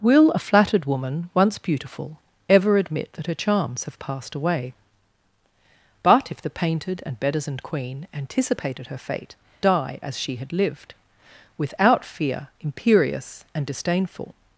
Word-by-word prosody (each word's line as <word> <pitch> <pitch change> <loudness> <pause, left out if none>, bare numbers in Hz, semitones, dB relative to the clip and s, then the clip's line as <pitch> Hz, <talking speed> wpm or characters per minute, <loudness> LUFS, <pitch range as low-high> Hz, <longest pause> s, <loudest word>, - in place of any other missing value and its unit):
Will 290 +8 +8
a - - 0
flattered 205 -4 +4
woman, 140 +5 -3
once 195 +3 +4
beautiful, 150 -1 -6 0.3
ever 195 +2 +7
admit 165 -6 -1
that 155 - -10
her 170 - -2
charms 195 - 0
have 150 - -13
passed 135 +1 -8
away? 145 -4 -2 1.3
But - - +6
if - - -10
the - - -5
painted 170 +2 -3
and 130 -8 -8
bedizened 140 -1 -2
queen 140 +2 -7
anticipated 140 - -3
her 135 - -10
fate, 130 - -8 0.3
die 185 -3 +3
as 140 - -7
she 135 - -3
had 135 +5 -11
lived, 170 -6 -2 0.6
without 195 - +4
fear, 140 -2 -4
imperious, 175 - +1
and 150 -2 -2
disdainful. 175 +6 -3
155 Hz, 140 wpm, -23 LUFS, 135-190 Hz, 1.3 s, Will